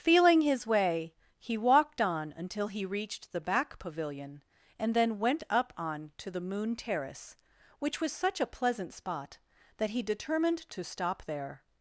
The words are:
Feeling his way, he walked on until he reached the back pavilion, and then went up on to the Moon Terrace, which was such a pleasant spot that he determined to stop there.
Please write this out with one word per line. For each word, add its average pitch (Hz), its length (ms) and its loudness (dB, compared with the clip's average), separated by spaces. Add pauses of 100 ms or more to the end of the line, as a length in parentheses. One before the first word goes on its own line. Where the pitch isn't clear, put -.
Feeling 339 400 8
his 285 240 2
way, 180 480 2 (240)
he 226 220 -4
walked 254 420 4
on 160 340 0
until 202 340 -4
he 190 180 -6
reached 208 460 -8
the 175 80 -2
back 208 380 -2
pavilion, 147 680 -8 (340)
and 220 160 -2
then 233 240 2
went 254 300 0
up 240 280 0
on 156 420 -6
to 196 120 -10
the 180 100 -4
Moon 202 360 -4
Terrace, - 600 -6 (440)
which 285 200 -4
was 311 120 -2
such - 280 -2
a 208 60 2
pleasant 240 480 -2
spot 151 440 -8 (400)
that 214 120 -2
he 226 140 -4
determined 320 540 0 (120)
to 180 140 -8
stop 185 420 -4
there. 139 380 -8 (180)